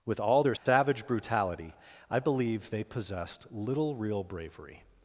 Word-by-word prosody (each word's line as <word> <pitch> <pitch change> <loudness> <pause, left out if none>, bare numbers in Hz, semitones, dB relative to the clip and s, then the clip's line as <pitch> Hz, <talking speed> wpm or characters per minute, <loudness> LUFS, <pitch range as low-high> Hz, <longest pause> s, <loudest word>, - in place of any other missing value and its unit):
With 110 -2 -3
all 115 +7 +5
their 135 -5 +3
savage 135 +5 +3
brutality 100 -8 -1 0.4
I 120 - +2
believe 125 -7 0
they 110 -1 -3
possessed 95 -8 -8
little 135 +7 -2
real 105 -3 -3
bravery. 85 -3 -13
110 Hz, 145 wpm, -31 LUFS, 100-130 Hz, 0.4 s, all